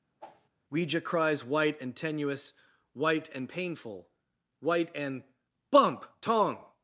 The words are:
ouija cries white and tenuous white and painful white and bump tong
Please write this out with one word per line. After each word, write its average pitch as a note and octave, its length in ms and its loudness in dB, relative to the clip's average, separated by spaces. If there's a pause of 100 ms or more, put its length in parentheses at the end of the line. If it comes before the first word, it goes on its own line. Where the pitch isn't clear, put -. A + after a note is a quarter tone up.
(680)
ouija D#3+ 300 -2
cries D#3 460 0
white D3+ 340 0
and B2+ 160 -8
tenuous D3 580 -6 (380)
white D#3 420 0
and C3 160 -8
painful C#3+ 600 -10 (520)
white E3+ 340 0
and C3+ 300 -6 (460)
bump G#3+ 360 6 (140)
tong G3 440 2 (200)